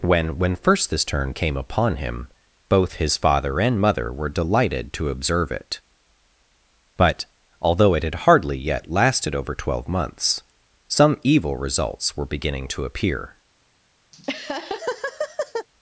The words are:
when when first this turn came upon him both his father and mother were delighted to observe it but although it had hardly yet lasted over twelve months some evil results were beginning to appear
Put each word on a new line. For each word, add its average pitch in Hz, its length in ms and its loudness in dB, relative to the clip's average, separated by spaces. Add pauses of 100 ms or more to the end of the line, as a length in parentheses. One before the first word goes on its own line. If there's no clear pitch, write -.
when 82 380 2
when 90 160 2
first - 340 2
this 78 160 -2
turn 69 280 -2
came 76 240 -2
upon 95 400 0
him 60 320 -6 (400)
both 95 260 4
his - 240 -2
father 71 420 2
and 113 200 2
mother 62 320 0
were 73 180 -4
delighted 82 640 0
to 76 180 -2
observe 78 400 -2
it - 300 -8 (1160)
but 85 300 2 (340)
although 87 360 4
it 78 80 -2
had 76 100 -4
hardly 123 420 4
yet 69 320 -4
lasted 98 460 0
over 69 220 -4
twelve 62 320 -4
months - 560 -4 (440)
some 147 360 4
evil 120 340 4
results 67 580 -4
were 73 100 -4
beginning 69 420 -4
to 69 180 -6
appear 65 540 -4 (2500)